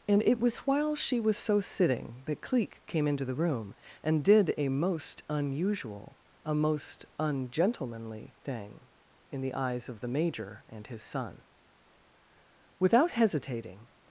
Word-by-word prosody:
And 205 +1 +5
it 240 - +4
was 240 0 +2
while 295 +2 +1
she 255 -4 0
was 215 -2 +2
so 205 -1 +3
sitting 130 - 0
that 150 - -4
Cleek 245 -4 -1
came 155 -3 0
into 140 -2 0
the 130 0 -3
room 130 - -1 0.3
and 155 -1 +1
did 205 -1 +7
a 145 -2 0
most 160 +4 -1
unusual, 140 - -3 0.3
a 150 0 -1
most 150 -1 0
ungentlemanly 130 - -2
thing, 110 -7 -8 0.4
in 135 - -5
the 130 -1 -3
eyes 125 -2 -3
of 120 -4 -10
the 120 - -6
Major 120 - -3
and 110 -1 -13
his 115 -3 -10
son. - - -5 1.4
Without 235 - +6
hesitating 120 - -1
150 Hz, 145 wpm, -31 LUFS, 125-195 Hz, 1.4 s, did